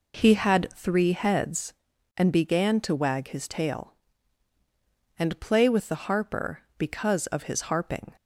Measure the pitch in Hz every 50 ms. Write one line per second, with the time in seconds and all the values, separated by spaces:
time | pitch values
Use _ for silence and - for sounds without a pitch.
0 | _ _ - - - 220 214 202 - 208 190 185 175 - - - - 196 175 180
1 | 180 175 180 - - 208 202 147 - 151 160 - - - _ _ _ _ _ _
2 | _ _ _ - 180 180 160 170 160 - 170 175 190 208 220 220 - - 160 139
3 | 147 139 131 135 135 - - 139 - - - - 160 151 127 110 - - _ _
4 | _ _ _ _ _ _ _ _ _ _ _ _ _ _ _ _ _ _ _ _
5 | _ _ _ - 170 165 - _ - - 220 220 240 254 233 214 - - 160 -
6 | - - 196 208 208 _ - - - - 151 - _ _ _ _ 160 147 - -
7 | - 214 202 165 - - - 147 - - - - - - 160 165 175 _ 127 -
8 | - - - _ _